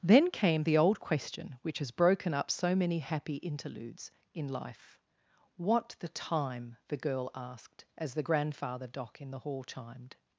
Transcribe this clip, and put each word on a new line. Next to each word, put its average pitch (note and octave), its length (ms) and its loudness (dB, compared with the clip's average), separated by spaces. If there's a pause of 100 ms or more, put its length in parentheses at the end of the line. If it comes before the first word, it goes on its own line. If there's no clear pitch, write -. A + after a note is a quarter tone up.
Then C#4 280 8
came D#3+ 320 2
the D#3 140 4
old F3+ 220 6
question - 640 -4
which - 180 -6
has B2+ 120 -4
broken F3 420 4
up C#3+ 160 -2
so F3+ 260 0
many F3 240 2
happy D3+ 380 -4
interludes C3 720 -8 (240)
in D3 140 -6
life. B2+ 520 -8 (580)
"What G#3 420 0
the E3+ 100 -8
time?" B2 760 -4
the D3 100 -2
girl C3 380 -4
asked, B2+ 500 -12 (120)
as C#3+ 160 -4
the D3 100 -2
grandfather C#3+ 680 -2
dock B2 320 -10
in C#3 100 -10
the C3 80 -8
hall C3+ 240 -6
chimed. B2 540 -14 (220)